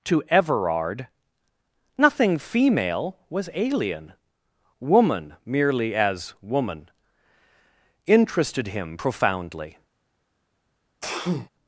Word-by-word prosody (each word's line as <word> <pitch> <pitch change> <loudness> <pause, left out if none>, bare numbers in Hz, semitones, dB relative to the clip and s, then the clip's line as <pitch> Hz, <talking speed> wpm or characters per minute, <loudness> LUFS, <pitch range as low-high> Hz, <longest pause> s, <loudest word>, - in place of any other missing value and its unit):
To 160 -5 +1
Everard, 130 - +1 0.9
nothing 255 - +4
female 225 - 0
was 185 +1 -5
alien; 205 - -3 0.7
woman, 125 - +3
merely 130 -3 0
as 100 -4 -1
woman, 105 - -4 1.2
interested 175 - +3
him 85 -5 -8
profoundly. 85 -3 -3
135 Hz, 65 wpm, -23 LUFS, -, 1.2 s, nothing